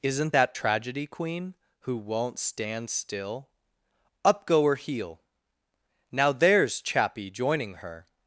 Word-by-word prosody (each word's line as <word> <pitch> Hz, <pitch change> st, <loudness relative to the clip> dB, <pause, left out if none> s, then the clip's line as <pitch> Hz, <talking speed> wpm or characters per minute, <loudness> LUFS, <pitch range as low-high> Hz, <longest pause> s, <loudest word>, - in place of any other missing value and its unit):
Isn't 140 Hz, +3 st, -1 dB
that 125 Hz, -, +4 dB
Tragedy 125 Hz, +7 st, -2 dB
Queen 170 Hz, +4 st, -7 dB, 0.3 s
who 130 Hz, -1 st, -5 dB
won't 115 Hz, +2 st, -4 dB
stand 110 Hz, +1 st, -4 dB
still? 105 Hz, +8 st, -5 dB, 0.8 s
Up 200 Hz, 0 st, +5 dB
go 160 Hz, -3 st, +5 dB
her 145 Hz, -1 st, +5 dB
heel! 135 Hz, -, -7 dB, 0.9 s
Now 140 Hz, +2 st, +4 dB
there's 175 Hz, +9 st, +5 dB
Chappie 100 Hz, -2 st, -1 dB
joining 125 Hz, -, -2 dB
her!" 85 Hz, +1 st, -14 dB
130 Hz, 125 wpm, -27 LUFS, 110-150 Hz, 0.9 s, Up